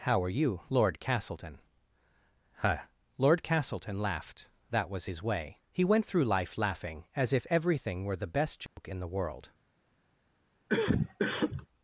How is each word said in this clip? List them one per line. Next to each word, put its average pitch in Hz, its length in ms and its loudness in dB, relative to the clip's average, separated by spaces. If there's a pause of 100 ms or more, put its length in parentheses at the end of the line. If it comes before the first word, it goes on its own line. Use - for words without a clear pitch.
How 110 180 4
are 92 60 -2
you, 117 400 0
Lord 110 280 4
Castleton?" 87 640 -4 (920)
huh 92 300 0 (340)
Lord 147 260 4
Castleton 117 560 -2
laughed. 92 480 -4 (220)
That 101 200 0
was 95 180 -4
his 87 180 -6
way. 95 380 -2 (120)
He 180 120 2
went 208 200 4
through 165 200 2
life 95 340 0
laughing, 87 460 -2 (100)
as 127 180 2
if 127 160 0
everything 151 560 0
were 98 120 -2
the 90 100 -4
best 143 320 -2
joke - 280 -12
in 92 120 -6
the 90 80 -4
world. 85 420 -4 (2250)